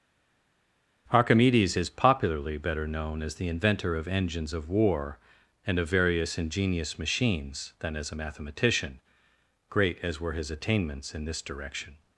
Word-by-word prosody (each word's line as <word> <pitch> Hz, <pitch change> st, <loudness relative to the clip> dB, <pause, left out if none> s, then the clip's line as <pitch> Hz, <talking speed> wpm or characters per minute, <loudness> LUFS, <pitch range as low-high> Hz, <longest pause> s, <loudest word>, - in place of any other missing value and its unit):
Archimedes 120 Hz, -5 st, +6 dB
is 90 Hz, -2 st, 0 dB
popularly 80 Hz, -, +3 dB
better 80 Hz, 0 st, -3 dB
known 80 Hz, 0 st, -5 dB
as 80 Hz, 0 st, -6 dB
the 90 Hz, +2 st, -5 dB
inventor 90 Hz, 0 st, +1 dB
of 80 Hz, +2 st, -5 dB
engines 85 Hz, -4 st, -2 dB
of 80 Hz, -2 st, -6 dB
war 85 Hz, -8 st, +1 dB, 0.5 s
and 90 Hz, -, 0 dB
of 85 Hz, -3 st, -1 dB
various 85 Hz, -3 st, +2 dB
ingenious 85 Hz, -1 st, -2 dB
machines 80 Hz, -, -1 dB
than 80 Hz, -3 st, -5 dB
as 75 Hz, 0 st, -6 dB
a -, -, -9 dB
mathematician, 75 Hz, -4 st, -1 dB, 0.7 s
great 95 Hz, -5 st, +2 dB
as 85 Hz, -3 st, -3 dB
were 85 Hz, -1 st, -4 dB
his 80 Hz, -1 st, -6 dB
attainments 80 Hz, -5 st, -2 dB
in 75 Hz, -2 st, -7 dB
this 80 Hz, -1 st, -5 dB
direction. 70 Hz, -, -9 dB
85 Hz, 145 wpm, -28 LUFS, 75-95 Hz, 0.7 s, Archimedes